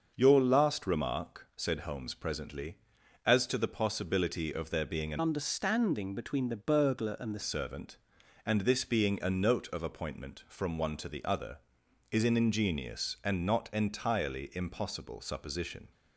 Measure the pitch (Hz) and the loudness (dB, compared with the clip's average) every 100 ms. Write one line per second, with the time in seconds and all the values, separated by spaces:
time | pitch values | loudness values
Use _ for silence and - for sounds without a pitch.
0 | _ - 127 139 131 131 151 - 95 82 | _ 6 8 8 8 6 4 2 0 2
1 | 67 69 85 - - - - 80 76 71 | 2 -2 -6 -14 -20 -8 -4 -2 -4 -6
2 | 62 - 85 76 69 71 76 - _ _ | -8 -6 -4 -4 -6 -8 -8 -12 _ _
3 | _ _ - 123 - 120 107 - 110 - | _ _ 2 2 2 -2 -2 0 -2 -2
4 | 87 92 87 92 78 78 76 82 78 80 | 0 2 2 0 -2 -2 -2 -2 -2 -2
5 | 78 76 165 147 - - 202 226 226 117 | -2 -2 0 -2 -4 -4 -2 0 2 0
6 | 95 101 - 139 123 113 - 151 143 127 | -2 -6 -2 -2 0 -2 2 4 4 2
7 | 110 - 117 101 - 76 65 67 - - | -2 -4 -6 -4 -4 -4 -4 -6 -10 -16
8 | _ _ - - - 107 98 127 - 117 | _ _ -20 -10 0 2 4 2 2 2
9 | 101 101 92 92 101 120 - 82 80 - | 2 2 0 2 4 2 0 -6 -6 -6
10 | 80 - 67 - - - 92 80 78 78 | -8 -8 -12 -14 -20 -4 -4 0 -2 -4
11 | - 71 - 98 58 - _ _ _ _ | -8 -6 -4 -4 -4 -12 _ _ _ _
12 | _ 110 117 117 117 107 104 76 62 57 | _ 2 4 4 4 2 2 0 -6 -8
13 | - - 101 95 90 113 - 107 104 - | -8 -6 -2 0 2 0 -2 -2 -2 -2
14 | 120 110 71 65 69 90 87 - 101 - | -2 0 0 -4 -6 -6 -6 -4 -6 -6
15 | 69 58 - 67 76 82 82 - - _ | -10 -12 -8 -8 -6 -6 -6 -10 -16 _
16 | _ | _